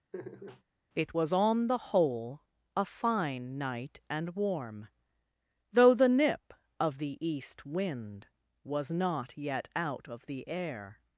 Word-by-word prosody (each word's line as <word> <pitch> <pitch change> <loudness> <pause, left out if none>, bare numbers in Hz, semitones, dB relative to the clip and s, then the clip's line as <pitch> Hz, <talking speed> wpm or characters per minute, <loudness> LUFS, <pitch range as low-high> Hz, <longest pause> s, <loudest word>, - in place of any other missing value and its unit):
It 160 0 -2
was 165 -2 +1
on 220 +5 +4
the 250 -2 -1
whole 135 - +2 0.3
a 200 - +3
fine 145 - -2
night 130 0 -6
and 160 +4 -4
warm, 135 - -3 0.8
though 245 +3 +10
the 260 0 +6
nip 280 +4 +3 0.3
of 155 -4 +1
the 145 -2 -5
east 150 -6 -5
wind 140 - -5 0.4
was 145 +1 -4
not 165 -8 -2
yet 145 -3 -4
out 150 -6 -3
of 120 +1 -12
the 135 -3 -9
air. 135 - -7
150 Hz, 130 wpm, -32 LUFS, 130-185 Hz, 0.8 s, though